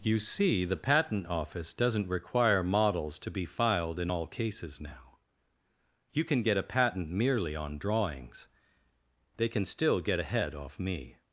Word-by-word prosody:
"You 110 0 +3
see, 110 - +2
the 95 +1 -1
patent 135 - +2
office 85 -1 -4
doesn't 115 -5 +1
require 95 +3 +3
models 90 -5 +1
to - - -7
be 95 -3 -3
filed 85 -6 0
in 90 0 -1
all 85 -3 -2
cases 100 - -5
now. 75 -2 -15 0.9
You 155 +2 0
can 145 -6 +2
get 110 -3 +3
a 95 - +2
patent 105 -10 +1
merely 100 - +1
on 75 -1 -6
drawings. 90 - -3 0.9
They 115 +1 +1
can 105 -4 -1
still - - +2
get - - 0
ahead 75 0 -1
off 70 -1 -11
me." 90 -10 -5
95 Hz, 160 wpm, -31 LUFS, 80-115 Hz, 0.9 s, You